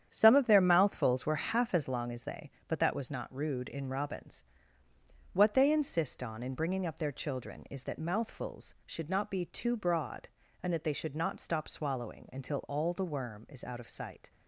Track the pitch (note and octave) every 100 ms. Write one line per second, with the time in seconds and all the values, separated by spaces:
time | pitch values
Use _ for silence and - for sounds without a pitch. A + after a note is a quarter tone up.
0 | _ - A3 C4+ A#3+ G3+ F3+ F3 G3 -
1 | C3 B2+ - D3+ - A#3 A#3+ E3+ C#3+ B2
2 | A#2+ A#2+ - G1+ - _ _ D#3 D#3 C#3+
3 | C3 C3+ - C3+ D#3 B2+ B2 C#3 C3+ C3
4 | C#3+ - - - _ _ _ _ _ _
5 | - - - F3+ G#3+ B3+ C#4 D4+ C#4 -
6 | D3+ - A#2 A2 B2 C3 E3 F#3+ F3+ -
7 | D3+ - - C3 A#2 D2 - - - -
8 | D#3+ F#3+ A3 - G2+ G#1 - - - -
9 | D3+ F#3+ G#3 F#3+ F3 - A#3 A#3 F3 E3+
10 | B2 - - _ _ _ F3+ E3+ D#3 C#3+
11 | D#3+ C#3 F3 - - D#3+ - - D3 C3
12 | A2+ - - C#3 - C#3+ - C#3+ E3 F3
13 | F#3 D3 A#2+ G#2+ - A#2 B2+ A#2+ A#2 -
14 | A2+ E2 - _